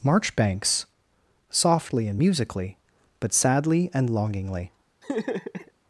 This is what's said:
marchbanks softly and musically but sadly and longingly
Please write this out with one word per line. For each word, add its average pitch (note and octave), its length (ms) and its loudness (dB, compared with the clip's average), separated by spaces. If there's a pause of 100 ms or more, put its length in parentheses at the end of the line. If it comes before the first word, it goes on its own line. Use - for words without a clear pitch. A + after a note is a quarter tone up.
marchbanks A2+ 840 0 (600)
softly D#3 580 0
and G#2 160 0
musically C3 600 0 (420)
but G#2+ 120 -2
sadly D#3 640 2
and B2 160 2
longingly F#2+ 640 -2 (1160)